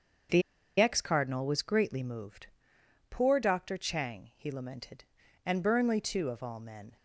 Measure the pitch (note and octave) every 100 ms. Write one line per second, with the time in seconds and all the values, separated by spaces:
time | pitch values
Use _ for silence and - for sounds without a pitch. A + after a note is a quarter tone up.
0 | _ _ _ F3 - _ _ - A#3 -
1 | - D#3 C3 C3 C3+ D3 - G#3+ G#3 C3+
2 | B2 A#2 G2+ - - _ _ _ _ _
3 | _ - B3+ C#4 A3+ F#3 - F#3+ - D#3+
4 | B2+ G#2 A2+ _ D3+ C3+ B2+ A#2+ - C3
5 | _ _ _ _ - F#3 F#3 A#3+ A#3+ A3
6 | - F#3+ D3 A#2 B2 A2+ A2+ G#2+ G#2 -